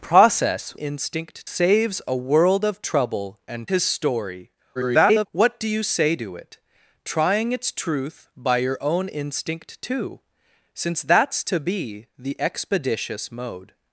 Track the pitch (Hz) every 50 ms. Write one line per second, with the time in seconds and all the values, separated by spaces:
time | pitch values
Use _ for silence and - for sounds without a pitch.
0 | - - 165 185 214 226 - - 143 107 92 - - - - - 147 143 147 143
1 | - - - 160 165 - _ - - - - - 175 180 202 220 220 220 185 -
2 | - - 131 127 127 131 143 156 170 185 190 196 190 214 190 _ - - - 147
3 | 127 113 113 101 101 98 101 _ _ - 120 117 117 - 190 185 - - - -
4 | - 143 127 117 104 95 90 92 90 _ _ _ _ _ _ 127 127 127 120 -
5 | 170 214 220 214 208 _ - 165 214 240 - _ 214 220 214 220 214 - - -
6 | 151 156 165 135 113 98 90 85 - _ - _ _ _ _ _ _ _ _ _
7 | _ - - 165 156 175 202 214 226 233 247 247 - - - - - 175 156 139
8 | 131 156 - - - _ _ 127 123 127 123 123 127 127 131 - 143 147 165 180
9 | 190 - - 151 143 147 139 - - - 160 165 - - - _ - - 254 269
10 | 185 113 107 - _ _ _ _ _ _ _ _ _ _ _ - - 170 170 -
11 | - 135 170 202 262 - - - - - 196 165 143 170 202 202 147 113 101 104
12 | 117 _ _ - 127 135 139 - 139 - - - - _ 202 175 131 127 117 -
13 | - - 113 101 - - 117 120 123 120 98 90 98 101 _ _ _ _